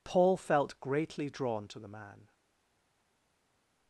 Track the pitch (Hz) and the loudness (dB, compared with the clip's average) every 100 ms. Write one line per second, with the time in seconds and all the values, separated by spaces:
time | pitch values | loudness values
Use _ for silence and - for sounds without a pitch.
0 | - 185 180 185 - 147 135 - 135 143 | 2 4 6 4 2 2 2 -6 -4 -2
1 | 160 - 143 - 131 107 104 - 101 107 | -2 -6 -8 -4 -2 -2 -6 -14 -14 -14
2 | 104 104 104 _ _ _ _ _ _ _ | -16 -18 -20 _ _ _ _ _ _ _
3 | _ _ _ _ _ _ _ _ | _ _ _ _ _ _ _ _